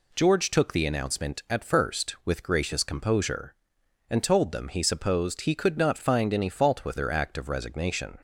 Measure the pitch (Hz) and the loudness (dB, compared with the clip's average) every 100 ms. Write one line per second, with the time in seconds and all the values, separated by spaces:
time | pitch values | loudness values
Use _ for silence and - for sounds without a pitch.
0 | _ - 170 196 - - 135 - 78 73 | _ 2 4 4 4 2 2 2 2 0
1 | 67 - 73 71 - 117 - 165 71 - | -2 -4 -4 -6 -4 -6 2 2 2 -4
2 | - - - 87 - 82 - 73 - 73 | -8 -6 -2 -2 2 0 0 -4 -4 -4
3 | 107 110 92 - - _ _ _ _ _ | 0 0 0 -4 -10 _ _ _ _ _
4 | _ 117 - 190 98 60 64 92 82 87 | _ -2 4 2 2 -4 -4 -2 -2 0
5 | 101 90 90 - - 156 190 156 156 - | 0 0 0 -2 -4 0 0 2 0 0
6 | - 123 107 104 92 - 143 - - - | 2 2 2 0 -2 2 2 2 -4 -4
7 | 65 78 71 - 67 67 60 76 87 - | -2 -2 -2 -6 -4 -4 -4 -4 -2 -2
8 | 50 50 | -8 -10